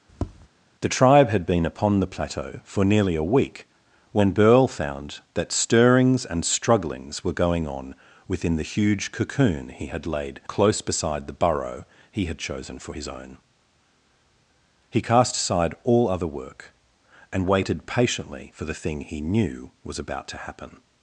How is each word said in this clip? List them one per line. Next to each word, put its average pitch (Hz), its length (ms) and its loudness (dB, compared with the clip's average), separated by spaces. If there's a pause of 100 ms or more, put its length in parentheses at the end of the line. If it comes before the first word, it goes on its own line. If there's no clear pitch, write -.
(800)
The - 80 -2
tribe 139 420 6
had 98 140 0
been 85 220 2
upon 101 320 0
the 92 80 2
plateau 71 560 -8
for - 220 -2
nearly 98 320 2
a 78 140 -2
week 117 360 0 (460)
when 101 180 4
Burl 113 380 6
found 71 500 -8 (160)
that 85 160 -4
stirrings 127 760 4
and 85 200 -4
strugglings 73 800 -2
were 90 80 0
going 85 340 0
on 67 300 -10 (320)
within 87 260 -2
the 78 80 -2
huge 104 480 -2
cocoon 82 600 -2
he - 160 -12
had 76 200 -8
laid 73 400 -6
close 104 340 2
beside 73 460 -4
the 71 120 -14
burrow 71 460 -2 (280)
he 101 140 -4
had 80 120 -8
chosen 65 400 -10
for - 160 -14
his 73 160 -10
own. 65 300 -14 (1500)
He 113 120 0
cast 120 360 2
aside 87 380 0 (100)
all 120 240 2
other 90 180 -2
work, 69 460 -12 (580)
and 95 160 -2
waited 95 380 0
patiently - 680 -4
for - 120 -10
the 78 80 -8
thing 78 280 -6
he 76 200 -10
knew 76 500 -2 (120)
was 73 160 -10
about 69 300 -10
to 76 80 -14
happen. - 460 -16 (180)